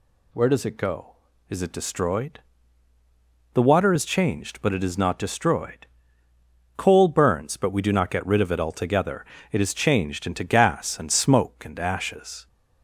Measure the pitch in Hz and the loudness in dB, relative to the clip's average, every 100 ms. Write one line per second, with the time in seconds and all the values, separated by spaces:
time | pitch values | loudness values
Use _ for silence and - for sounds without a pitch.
0 | _ _ _ - 123 139 110 - 98 82 | _ _ _ 0 2 2 0 -4 -4 -4
1 | - _ _ _ _ 95 90 - - - | -10 _ _ _ _ -6 -6 -6 -8 -4
2 | 87 98 143 - _ _ _ _ _ _ | -2 -2 -6 -14 _ _ _ _ _ _
3 | _ _ _ _ _ - 123 160 196 175 | _ _ _ _ _ 2 4 4 4 0
4 | - - 175 76 - - 104 95 95 90 | -2 -2 -2 -4 -12 -6 -4 -2 -4 0
5 | 92 - 101 - 170 120 85 - - _ | 0 0 -6 -4 -2 -2 -6 -16 -20 _
6 | _ _ _ _ _ _ _ - - 190 | _ _ _ _ _ _ _ 0 4 6
7 | 185 156 143 76 76 - 98 98 101 101 | 6 6 4 2 -6 -4 -2 0 2 0
8 | 90 92 90 104 92 85 80 - 87 98 | 0 -4 0 0 2 0 -2 -4 -2 -2
9 | 82 67 - - - 104 101 - - 131 | -2 -8 -14 -20 -6 -2 -2 0 0 0
10 | 73 71 - - 90 117 110 69 - - | -2 -8 -10 -8 0 4 4 2 -10 -10
11 | 78 - - 127 85 _ 82 78 87 92 | -4 0 4 4 2 _ -16 -6 -4 -4
12 | - - - - - _ _ _ | -8 -12 -16 -18 -20 _ _ _